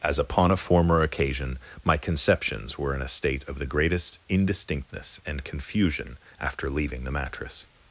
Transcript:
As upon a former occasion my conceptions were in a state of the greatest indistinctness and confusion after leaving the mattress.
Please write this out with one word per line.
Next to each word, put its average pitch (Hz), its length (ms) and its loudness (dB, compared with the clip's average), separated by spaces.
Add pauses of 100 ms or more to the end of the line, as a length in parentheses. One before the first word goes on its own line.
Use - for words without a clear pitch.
As 73 140 2
upon 87 320 4
a 92 80 4
former 85 440 6
occasion 67 580 -2 (240)
my 82 120 4
conceptions 80 800 0
were 69 180 -2
in 67 60 -4
a 65 60 -4
state 67 400 0
of 71 120 -10
the 71 80 -4
greatest 80 520 0 (100)
indistinctness 95 960 0
and 73 180 -6
confusion 73 760 -2 (220)
after - 300 -6
leaving 67 340 -4
the 65 80 -6
mattress. - 560 -6 (240)